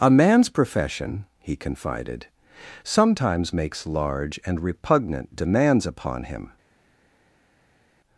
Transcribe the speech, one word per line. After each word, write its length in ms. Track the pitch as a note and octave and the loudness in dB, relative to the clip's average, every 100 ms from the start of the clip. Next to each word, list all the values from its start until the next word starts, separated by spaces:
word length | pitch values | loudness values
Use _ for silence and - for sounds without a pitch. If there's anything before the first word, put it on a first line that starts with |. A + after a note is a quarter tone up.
"A 60 | C3 | 8
man's 400 | C3 F3 A#3 A#3+ | 6 8 6 4
profession," 760 | - B2+ G#2+ C#2 - - G2+ G2+ _ | 2 0 0 -2 -4 -8 -8 -10 _
he 160 | - | -8
confided, 680 | D2 - C2 - A#1+ A#1 A#1+ - _ _ - - - | -6 -6 -6 -6 -6 -8 -12 -14 _ _ -20 -20 -18
"sometimes 680 | - - A3 G#3 B2 E2+ E2+ | -2 2 2 2 0 0 -2
makes 320 | E2+ D#2 - | -2 -4 -6
large 540 | D#2+ D#2 D2 C#2 D2+ - | -6 -2 -2 -4 -6 -8
and 140 | - F2 | -6 -4
repugnant 760 | F2 E2+ - D3+ G2 C#2 - | -4 -6 0 0 0 -8 -10
demands 500 | - E2+ A2 D3 B2+ | -6 0 2 4 2
upon 380 | F2+ D2+ - B1+ | 0 -8 -8 -8
him." 280 | - B1 G1+ _ _ _ _ _ _ _ _ _ _ _ _ _ _ _ _ | -10 -12 -14 _ _ _ _ _ _ _ _ _ _ _ _ _ _ _ _